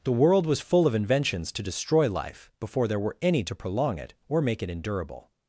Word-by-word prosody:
The 130 - -1
world 160 +9 +5
was 145 -3 +2
full 175 -3 +4
of 110 - 0
inventions 105 - 0
to 115 - -5
destroy 145 - +1
life 95 - -8
before 125 -3 -1
there 105 -1 -2
were 105 +1 -4
any 175 -3 +2
to - - -6
prolong - - -2
it - - -13 0.2
or 160 +3 +2
make 120 -7 -1
it 95 - -5
endurable. 85 -2 -7
120 Hz, 220 wpm, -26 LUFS, 100-155 Hz, 0.2 s, world